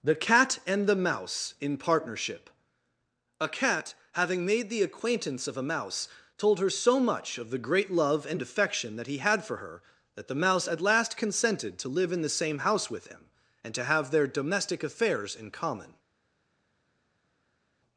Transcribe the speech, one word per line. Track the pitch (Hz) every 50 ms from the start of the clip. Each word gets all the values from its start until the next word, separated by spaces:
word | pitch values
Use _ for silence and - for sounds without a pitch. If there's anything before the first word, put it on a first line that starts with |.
| -
The | 139 156
Cat | - - - 226 247 262 254 - - -
and | 180 190 202 202
the | 196 202
Mouse | 190 180 170 139 98 92 - - - - - - _
in | 139 143 143
Partnership | 131 - 170 165 156 - 120 110 - - - 98 - _ - _ _ _ _ _ _ _ _ _ _ _ _ _ _ _ _ _ _
A | 156
cat | 151 - - 262 254 190 160 - - - _ _ _ -
having | 175 180 165 185 180 175
made | 185 214 233 240 190
the | 240 220
acquaintance | 185 165 - - - 233 247 214 - 160 135 123 -
of | 143 117
a | 131 127
mouse, | 147 165 147 107 95 - - - - - - - _ _ -
told | 208 214 208 165
her | 196 185
so | - - - 240 254 269
much | 254 226 156 104 - - -
of | 127 120 110
the | 123 127
great | 117 120 165 190 202 202
love | 185 170 151 143 151 156 143
and | 147 160 160
affection | 156 - - 214 202 - - - - 113 107
that | 117 117
he | 131 143 135
had | 160 208 214 208 -
for | - 120
her, | 98 101 82 80 92 _ - _ _ _ _ _
that | 104 104
the | - 170
mouse | - 180 190 185 180 -
at | - 175 156
last | 175 202 220 226 226 - -
consented | - 233 208 185 - - 226 208 143 - 101 90
to | - - 131
live | 131 175 185 165
in | 180 180 160
the | 143
same | - - 170 156 151 139
house | 131 190 214 190 - -
with | 117 90 -
him, | - - - - _ _ _ _ _ _ _ -
and | 117 113
to | 131 123
have | 135 156 156 147 135
their | 151 156 143
domestic | 131 - 147 139 151 196 196 - - 180 147 -
affairs | 143 - - 226 214 156 107 101 98 -
in | - 110 104
common. | - - - 160 127 98 - - - _ _ _ _ _ _ _ _ _ _ _ _ _ _ _ _ _ _ _ _ _ _ _ _ _ _ _ _ _ _ _ _ _ _ _ _ _ _ _ _